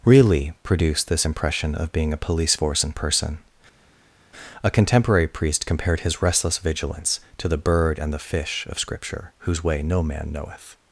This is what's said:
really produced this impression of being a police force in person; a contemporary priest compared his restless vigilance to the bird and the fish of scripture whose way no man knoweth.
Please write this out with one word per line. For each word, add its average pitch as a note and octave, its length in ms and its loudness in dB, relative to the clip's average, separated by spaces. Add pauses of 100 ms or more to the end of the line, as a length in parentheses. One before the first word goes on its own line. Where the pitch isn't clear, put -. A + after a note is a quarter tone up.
really G#2+ 480 8 (120)
produced D#2+ 460 0
this D#2+ 180 0
impression D#2 500 -2
of D#2+ 180 -4
being D#2 200 0
a D2+ 40 -4
police E2 380 0
force D2+ 320 0
in D2+ 80 -4
person; D2+ 480 -4 (1300)
a G#2 80 2
contemporary G#2+ 560 4
priest - 380 -4
compared E2 340 0
his E2 200 -4
restless F2 380 0
vigilance - 640 -4 (180)
to - 100 -4
the D#2+ 100 0
bird D#2+ 420 2
and D#2 120 -4
the D2+ 120 -6
fish - 440 -6
of - 120 -8
scripture - 520 -8 (100)
whose E2 200 -2
way D#2 220 -2
no F2 180 2
man D2 300 -4
knoweth. - 420 -12 (180)